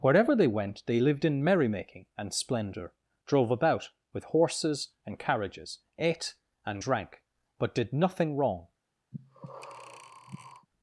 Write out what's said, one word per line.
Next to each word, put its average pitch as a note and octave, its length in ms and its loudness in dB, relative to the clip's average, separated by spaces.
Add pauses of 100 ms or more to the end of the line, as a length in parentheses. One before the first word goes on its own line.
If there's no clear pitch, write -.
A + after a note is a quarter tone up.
Wherever G3+ 340 6
they G3+ 120 4
went G2+ 400 -2
they A#2 120 2
lived C#3+ 260 2
in C#3+ 180 2
merrymaking A#2 640 0 (100)
and G2+ 160 -6
splendour, G2+ 640 -4 (320)
drove B2+ 240 4
about B2+ 400 2 (220)
with - 100 -8
horses D#3 640 0 (160)
and G#2 140 -10
carriages, G2+ 580 -4 (220)
ate E3 340 -4 (320)
and G2+ 160 -6
drank, G#2+ 420 -6 (360)
but - 180 -4
did A#2+ 160 -2
nothing D#3 460 0
wrong. F#2+ 320 -2 (2250)